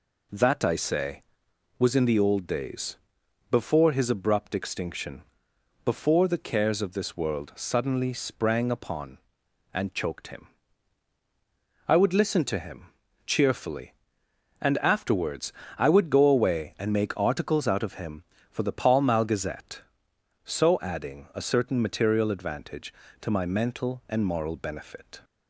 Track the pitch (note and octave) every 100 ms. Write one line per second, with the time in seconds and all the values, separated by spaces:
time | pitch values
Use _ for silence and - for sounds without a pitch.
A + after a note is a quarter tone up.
0 | _ _ _ G2+ B2 C#3 F#2 E2 - D2+
1 | C#2 - _ _ _ _ _ _ B2 C3
2 | B2 A2 G2+ G2+ E2+ D#2 C2 - - -
3 | _ _ _ _ _ B2 - D#3 D#3+ C3+
4 | A#2+ G#2 G2+ G#2 - G2+ - - F2 -
5 | - C#2 - _ _ _ _ _ - -
6 | - D#3+ F#3 E3+ - A2 G#2+ G#2 G2 G2
7 | F2 - D#2 D2 D2 - - A#2+ C3 C3
8 | B2+ B2 - - A2 A2+ B2 A#2+ - D#2
9 | C#2 C2 _ _ _ _ _ - G2 -
10 | E2+ - - - - _ _ _ _ _
11 | _ _ _ _ _ _ _ _ - E3
12 | F#3+ F#3+ G#3 F#3+ C#3 F#2 E2 B1+ - _
13 | _ _ - - C#3 B2 - C#2+ B1 _
14 | _ _ _ _ _ _ C#3 C#3 D3+ G#3
15 | - G2+ D#2+ C#2+ - - - - B2+ F#3
16 | E3+ C#3 C#3+ C3+ G2+ E2+ D#2 - G2+ G#2
17 | G2+ - G#2 B2+ - D#3 B2 G2 G2+ -
18 | E2+ D2+ _ _ _ - G#2 - B2+ B2+
19 | C#3 A2+ A2+ G#2 F2+ - _ - _ _
20 | _ _ _ _ - - D#3+ F3+ F#2 -
21 | C#2 C#2 C#2 G2+ - B2 B2 B2+ G#2+ -
22 | A2 A2 A2 F#2 F2 D2 - D2 - -
23 | - _ - G2+ F2+ G2 A#2+ - B2+ B2+
24 | - A2+ G2 E2+ D#2 E2 D#2 D2+ - -
25 | - - _ _